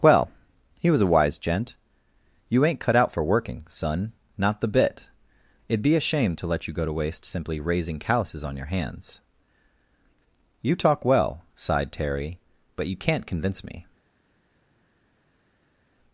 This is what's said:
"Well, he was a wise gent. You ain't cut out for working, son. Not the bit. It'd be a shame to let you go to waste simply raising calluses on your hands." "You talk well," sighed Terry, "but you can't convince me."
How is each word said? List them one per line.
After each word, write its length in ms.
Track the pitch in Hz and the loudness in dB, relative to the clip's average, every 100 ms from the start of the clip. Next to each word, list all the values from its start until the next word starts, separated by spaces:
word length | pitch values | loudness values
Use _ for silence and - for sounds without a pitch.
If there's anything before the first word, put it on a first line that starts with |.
"Well, 300 | 156 101 60 _ _ _ _ _ | 6 6 2 _ _ _ _ _
he 100 | 170 | 0
was 120 | 147 | 4
a 40 | 95 | 4
wise 320 | 82 76 - | 6 4 0
gent. 380 | - 87 123 - _ _ _ _ _ _ _ | -2 -2 -2 -10 _ _ _ _ _ _ _
You 160 | 123 | 2
ain't 160 | 151 139 | 2 0
cut 160 | - 120 | 2 4
out 160 | 123 | 2
for 100 | - | 0
working, 440 | 78 110 - 62 78 | 0 0 -2 -12 -4
son. 440 | - 78 78 110 _ _ - | -2 0 -2 -4 _ _ -2
Not 220 | 101 107 | -2 0
the 80 | 110 | 0
bit. 420 | 127 - - - _ _ _ _ _ _ | 2 2 -2 -20 _ _ _ _ _ _
It'd 140 | 113 | 0
be 120 | 127 | 2
a 60 | 160 | 0
shame 360 | - 151 110 82 | 0 0 0 -2
to 100 | 85 | -2
let 200 | 82 - | -4 -4
you 80 | |
go 120 | 80 80 | -4 -2
to 60 | |
waste 320 | 78 78 - | -2 -4 -4
simply 360 | - 92 82 78 | -4 -4 -4 -4
raising 380 | 76 87 82 78 | 0 -2 -2 -6
calluses 440 | - 120 95 78 | -2 -2 -2 -8
on 140 | 73 69 | -8 -8
your 100 | 65 | -6
hands." 540 | 92 82 82 - - _ _ _ _ _ _ _ _ _ _ _ _ _ _ | -4 -4 -8 -14 -14 _ _ _ _ _ _ _ _ _ _ _ _ _ _
"You 120 | 117 | -2
talk 300 | 175 160 147 | 2 2 2
well," 400 | 123 131 67 85 _ | 4 4 2 -4 _
sighed 380 | - - 73 69 | -6 0 0 -2
Terry, 480 | - 71 69 73 90 _ _ _ - | -4 -4 -2 -6 -10 _ _ _ -8
"but 120 | 82 | -6
you 80 | 98 | -4
can't 300 | - 156 - | -2 -4 -4
convince 360 | 85 95 95 | -4 -4 -6
me." 240 | - - - _ _ _ _ _ _ _ _ _ _ _ _ _ _ _ _ _ _ _ _ _ _ | -12 -16 -18 _ _ _ _ _ _ _ _ _ _ _ _ _ _ _ _ _ _ _ _ _ _